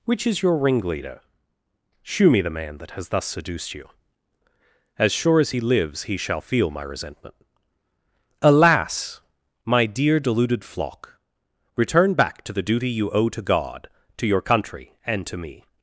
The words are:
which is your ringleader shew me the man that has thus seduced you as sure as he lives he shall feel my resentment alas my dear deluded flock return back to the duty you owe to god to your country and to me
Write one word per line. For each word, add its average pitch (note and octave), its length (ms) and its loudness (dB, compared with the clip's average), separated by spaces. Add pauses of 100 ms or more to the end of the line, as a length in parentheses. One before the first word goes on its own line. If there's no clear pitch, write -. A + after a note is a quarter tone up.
which A#3 200 0
is A3+ 160 0
your F3 160 4
ringleader F2+ 640 0 (800)
shew - 300 4
me G#2+ 100 4
the E2+ 80 -4
man D#2 300 -8
that - 120 -16
has - 180 -10
thus G2 160 -2
seduced E2 500 -8
you C#2 120 -16 (1080)
as G#2+ 140 4
sure E3 280 2
as D3 120 0
he B2 120 -4
lives G2+ 420 0
he G2 140 -6
shall E2+ 240 -6
feel G#2+ 300 0
my D2 120 -10
resentment C#2+ 520 -14 (1040)
alas D3+ 800 4 (440)
my A#2+ 200 2
dear C#3 340 0
deluded A#2+ 460 0
flock - 540 -10 (580)
return E3+ 380 2
back - 280 -2
to G#2+ 100 -10
the F#2+ 100 -2
duty A#2 260 0
you A2 220 -2
owe A2 180 2
to A2 140 -6
god C#2 440 -2 (300)
to - 80 -4
your G2 160 2
country G2 540 -2 (100)
and G2+ 220 -4
to F#2 100 -8
me D2 280 -12 (180)